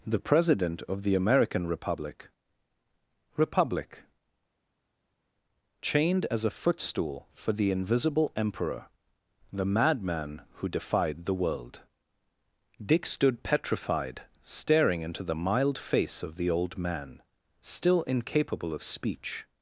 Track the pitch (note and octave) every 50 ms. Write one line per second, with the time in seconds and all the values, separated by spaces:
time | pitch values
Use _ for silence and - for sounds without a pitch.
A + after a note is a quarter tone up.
0 | _ A2 A2+ G2 _ - D3 D#3+ E3+ E3+ C#3+ G2 F#2 E2 E2+ E2 - - F#2+ G2+
1 | G2 G2+ F#2+ F#2 F#2 G#2 B2+ C3+ A#2 - - F2+ F2 E2 E2+ - - F#2 E2+ D#2
2 | D2+ D2 - - - - _ _ _ _ _ _ _ _ _ _ _ _ _ _
3 | _ _ _ _ _ _ _ - D#3 - - F#3+ E3 B2 G2+ D#2+ D2+ _ - -
4 | - _ _ _ _ _ _ _ _ _ _ _ _ _ _ _ _ _ _ _
5 | _ _ _ _ _ _ _ _ _ _ _ _ _ _ _ _ - - - D3
6 | D3+ E3+ F#3 F#3+ E3+ - A#2 A2 G#2+ G#2+ - - - F3 E3+ - - - - G#2+
7 | E2+ D2+ C#2 C2+ - _ _ - - - G#2 G#2 G#2 G2 F#2+ F#2+ F#2 F#2 A2+ B2
8 | A#2+ D#3 C#3+ D#3 D#3 - - A2 G#2+ G#2+ - - F2+ D#2 B1+ A#1 - - _ _
9 | _ _ _ _ _ _ _ _ - - - G2 F#2+ G2 G2 A2 B2+ D#3 D#3 A#2+
10 | G2 F2+ E2+ D#2+ D2+ D2+ D2+ D2 - _ - - - F#2 E2 E2+ - - - G2+
11 | F2+ D#2+ D2 D#2+ F2 F#2+ F#2+ F2+ F2+ E2 D2+ C2 A#1+ B1 - - - _ _ _
12 | _ _ _ _ _ _ _ _ _ _ _ _ _ _ _ - G#2+ G2 D3+ E3
13 | - - - - C#3+ C3+ B2+ - _ - D3 D3 - - A2 - - - E2+ D2+
14 | C#2 C2 B1+ - - _ _ _ _ - - - - - D3+ D#3+ D3+ G#2+ F2 E2
15 | D#2+ E2 E2+ - F#2+ E2+ D#2+ D#2+ F2 F#2 G#2 B2 C3+ C#3+ C3+ - - - - A#2+
16 | E2+ D2+ - - - D#2+ D#2+ E2+ F2 F2 E2 E2+ F2+ F2+ - F2+ F2 F2 F2 D2+
17 | C#2 C2+ C2 - _ _ _ _ _ _ _ _ - - - - - F3 F3+ F3
18 | - - C3 B2 A2+ - - D3+ D3+ - G#2 E2+ - E2 D#2 D2+ - - - -
19 | - A2+ - - - - - - - _ _ _